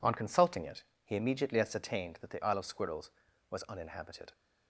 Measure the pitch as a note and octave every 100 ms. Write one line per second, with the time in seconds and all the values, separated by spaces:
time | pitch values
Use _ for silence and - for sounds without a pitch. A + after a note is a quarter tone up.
0 | A2+ A2+ A2 - F3 F#2+ D#2 C#2 - _
1 | _ G#2 A#2 C3 C#3 A2+ G#2+ G#2 - A2
2 | F2 D#2+ - - G#2+ G2 - - F#2+ D#2
3 | - _ _ _ _ G2 - G2 D#2+ E2+
4 | D#2+ - - _ _ _